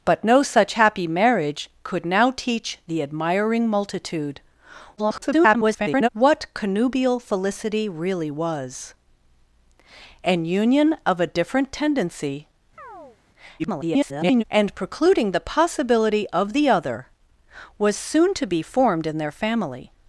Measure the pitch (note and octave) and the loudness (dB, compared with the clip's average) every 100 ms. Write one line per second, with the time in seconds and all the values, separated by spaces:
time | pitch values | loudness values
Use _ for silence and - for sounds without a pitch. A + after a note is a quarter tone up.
0 | - E3+ G#3+ C4 C#4+ A#3 G3 A3+ G#3+ G#3 | 2 0 4 4 4 2 2 4 2 2
1 | E3+ E3+ A3+ A3+ D3 D3 - _ - F3+ | -4 2 2 2 -2 -6 -14 _ -8 -6
2 | E3+ F#3+ B3 C4 - A3+ - - - E3 | 0 2 2 0 -4 -4 -6 -14 -6 -4
3 | C#3+ D#3 D#3+ F#3+ G#3+ A3+ A#3 G#3 G3+ G3 | -4 -4 -2 0 0 0 0 -2 -2 -8
4 | - E3 D3 C#3 _ _ - - - - | -6 -6 -6 -8 _ _ -20 -20 -20 -4
5 | G#3+ - - D4+ A3+ A3 A3 G#3+ G#3 C4 | -4 -2 0 4 6 6 2 0 -2 2
6 | A#3 G#3+ C4+ D4+ - - G3+ G3 B3 C4 | 0 4 2 2 -4 -6 -4 0 0 0
7 | B3+ B3 - G3 G3 - A3 G#3+ G#3+ D#3+ | 0 -2 -4 -4 -2 -4 -4 -4 -4 -4
8 | F3+ F#3 D#3 D3 E3 D#3 B2+ B2+ - - | -4 -2 -4 -4 -4 -4 -8 -12 -18 -20
9 | _ _ _ _ _ _ _ _ _ - | _ _ _ _ _ _ _ _ _ -20
10 | - - - F3+ E3 F#3 A3+ C#4 D4+ D#4 | -20 -6 -2 0 0 0 2 4 4 2
11 | - F3+ E3 - - C4 C#4 - D4+ C#4 | -2 0 0 -2 0 -2 -2 -2 -2 0
12 | F3 - C#3+ C#3 D3+ _ _ - C5 F#4+ | -2 -4 -8 -8 -14 _ _ -20 -18 -18
13 | C#4 A3 _ _ - - D#3+ E3 E3 C4+ | -20 _ _ _ -20 -10 -6 -4 -2 -2
14 | - D3 F3 B3 A3 G#3+ G3+ - F#3 - | -2 -2 0 0 2 0 0 -4 -10 0
15 | E4 F#4+ G#3+ F3+ - - E4 - B3 A#3 | 2 2 2 -2 -2 0 0 0 0 2
16 | A3 G#3+ G3+ E3+ G3+ C#4 D4 F#3+ C#3+ A2 | 2 0 -2 -2 0 2 2 2 0 -6
17 | - _ _ _ _ - - _ G#3 G#3 | -10 _ _ _ _ -20 -20 _ 0 0
18 | - D#4 F4+ F#4+ A3+ E3+ D#3+ - B3+ E3 | -2 2 2 0 -2 -4 -2 2 2 2
19 | D#3 D#3 D3+ - A3 A3+ D#3+ B2 - _ | -2 -4 -6 -4 -4 -2 -4 -8 -16 _